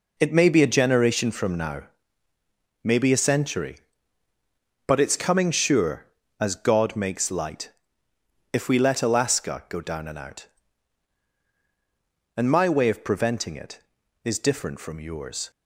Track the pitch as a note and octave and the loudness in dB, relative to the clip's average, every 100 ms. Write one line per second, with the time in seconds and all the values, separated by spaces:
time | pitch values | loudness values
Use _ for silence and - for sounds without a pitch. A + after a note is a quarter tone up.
0 | _ _ D3+ D#3+ F3 D#3+ C#3 C#3 B2+ B2+ | _ _ 2 6 6 6 4 4 4 4
1 | A#2+ - A#2+ - G2+ E2+ D#2+ C#2+ - _ | 4 2 -4 -2 -4 -2 -6 -8 -14 _
2 | _ _ _ _ _ _ _ _ G#2+ A#2 | _ _ _ _ _ _ _ _ 0 2
3 | C3 C3 - C#3+ C#3+ - C#2 - _ _ | 4 2 2 0 0 -6 -8 -12 _ _
4 | _ _ _ _ _ _ _ _ - C3+ | _ _ _ _ _ _ _ _ -2 2
5 | C#3+ - - F#3 F3+ - - C3+ E2 C#2 | 2 0 0 0 0 -2 2 2 2 -4
6 | _ _ _ _ G#2+ F2+ - A2 A2 G#2+ | _ _ _ _ -4 -2 2 2 0 -2
7 | G2 F2+ - F2+ D#2 - - _ _ _ | -6 -4 -6 -4 -6 -10 -18 _ _ _
8 | _ _ _ _ _ A#2+ - B2+ C3 C3 | _ _ _ _ _ -6 0 2 2 2
9 | A#2+ A#2+ B2 - - C2+ _ F2 E2 D#2+ | 0 0 0 -2 -4 -12 _ -10 -8 -8
10 | D#2 D2+ C2+ - - _ _ _ _ _ | -10 -12 -14 -18 -20 _ _ _ _ _
11 | _ _ _ _ _ _ _ _ _ _ | _ _ _ _ _ _ _ _ _ _
12 | _ _ _ - B2 D#3+ F#3 C#3+ A#2+ G#2 | _ _ _ -4 2 2 2 2 2 0
13 | - G2+ A#2 A#2+ - D2 - - _ _ | -4 0 0 -2 -8 -10 -16 -20 _ _
14 | _ _ A#2+ G#2+ C#3 C3+ E2 C#2 - D#2 | _ _ -6 -2 -2 -2 -6 -10 -12 -12
15 | D#2 D#2+ C2 - - _ | -10 -10 -10 -12 -14 _